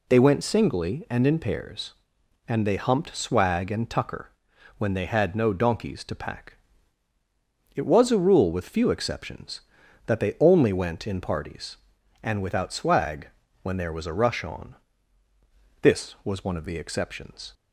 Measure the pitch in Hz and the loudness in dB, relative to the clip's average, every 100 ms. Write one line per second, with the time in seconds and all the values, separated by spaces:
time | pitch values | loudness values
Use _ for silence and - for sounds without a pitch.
0 | _ 127 135 143 - 208 208 90 82 139 | _ 6 8 4 0 2 2 0 -4 -6
1 | - 120 135 160 110 80 - 101 - _ | -4 2 2 2 -2 -4 -6 -12 -12 _
2 | _ _ _ _ - 113 104 95 - 131 | _ _ _ _ -4 -2 0 0 0 0
3 | - - - 120 92 87 95 107 113 - | -2 -12 -2 2 2 0 -4 -6 -2 -4
4 | - - - _ _ _ - _ 104 95 | -4 -10 -16 _ _ _ -20 _ -4 -2
5 | 87 113 98 104 113 90 117 113 - - | -2 0 0 0 0 2 0 0 -6 -12
6 | - - - - - _ _ _ _ _ | -12 -10 -10 -12 -18 _ _ _ _ _
7 | _ _ _ _ _ _ _ - 139 196 | _ _ _ _ _ _ _ -6 4 4
8 | 247 220 175 180 90 87 - 220 240 82 | 6 4 6 6 6 0 -4 -2 0 -2
9 | - 67 - - - - _ _ _ _ | -4 -8 -10 -16 -16 -18 _ _ _ _
10 | - - 104 - 156 185 117 92 90 92 | -4 0 0 4 6 6 4 2 -2 -4
11 | - 92 - 82 76 - - - _ _ | -6 -6 -4 -4 -6 -14 -16 -18 _ _
12 | _ _ 113 104 95 98 90 - 160 165 | _ _ -6 -4 -2 -4 -4 -6 0 0
13 | 76 76 - _ _ _ 92 92 85 80 | 0 -8 -14 _ _ _ -6 -4 -4 -6
14 | 82 85 120 - 80 - - - _ _ | -6 0 0 0 -10 -12 -16 -20 _ _
15 | _ _ _ _ _ _ _ _ 143 - | _ _ _ _ _ _ _ _ 4 4
16 | - - - 95 98 87 78 82 71 - | -6 -10 -6 -4 -4 -6 -6 -10 -6 -6
17 | 90 - - - - _ _ | -6 -8 -16 -16 -18 _ _